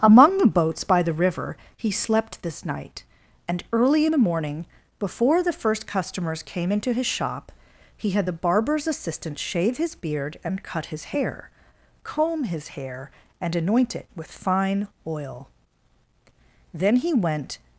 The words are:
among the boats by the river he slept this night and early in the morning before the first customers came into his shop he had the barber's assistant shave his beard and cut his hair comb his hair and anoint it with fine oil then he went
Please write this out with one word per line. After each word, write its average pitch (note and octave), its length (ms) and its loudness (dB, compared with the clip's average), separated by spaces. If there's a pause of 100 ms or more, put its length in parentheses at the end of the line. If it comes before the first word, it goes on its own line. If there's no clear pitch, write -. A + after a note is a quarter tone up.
among C4 360 10
the F4+ 80 6
boats D#3+ 360 2
by F3+ 200 4
the E3 100 0
river D#3+ 440 -2 (200)
he A3 140 -2
slept A3 500 -2
this - 240 -8
night C#3+ 380 -8 (440)
and F3 240 -4
early C#4+ 360 4
in D#4+ 80 2
the D#4+ 40 2
morning E3 480 0 (360)
before C#4 420 2
the E4+ 100 0
first - 340 -2
customers E3+ 540 -4
came F3 300 -4
into G#3 220 -2
his A#3 140 -2
shop B2+ 440 -6 (460)
he G#3 140 -2
had F3+ 180 0
the F3+ 60 -2
barber's A3 540 0
assistant D#3+ 520 -6
shave G3 400 -2
his D#4+ 160 -2
beard D3+ 500 -6
and F#3+ 180 -4
cut - 240 -6
his - 180 -10
hair - 460 -4 (520)
comb D#4+ 400 -2
his E3+ 260 -6
hair C3 400 -10 (300)
and E3+ 160 -4
anoint G#3 400 2
it - 120 -8 (100)
with D#3+ 140 -12
fine G3 580 -2 (160)
oil C#3 440 -8 (1200)
then G3 240 2
he D#4+ 160 0
went D#3+ 460 -2 (200)